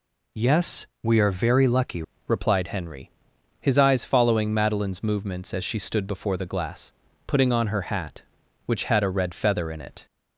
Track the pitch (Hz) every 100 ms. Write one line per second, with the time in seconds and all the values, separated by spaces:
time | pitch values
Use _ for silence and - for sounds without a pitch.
0 | _ _ _ 110 117 160 175 - - _
1 | 113 113 104 92 117 127 135 123 143 90
2 | 80 _ - 113 - 95 90 98 87 69
3 | - _ _ _ _ _ - 131 135 131
4 | - 127 120 113 107 107 107 104 101 92
5 | 107 104 104 90 90 92 - 110 - 110
6 | 98 98 101 92 92 95 80 85 - _
7 | _ _ - 139 131 120 110 104 - 101
8 | 78 - _ _ _ _ - 113 - 113
9 | 101 95 90 - 107 95 80 80 69 -
10 | - _ _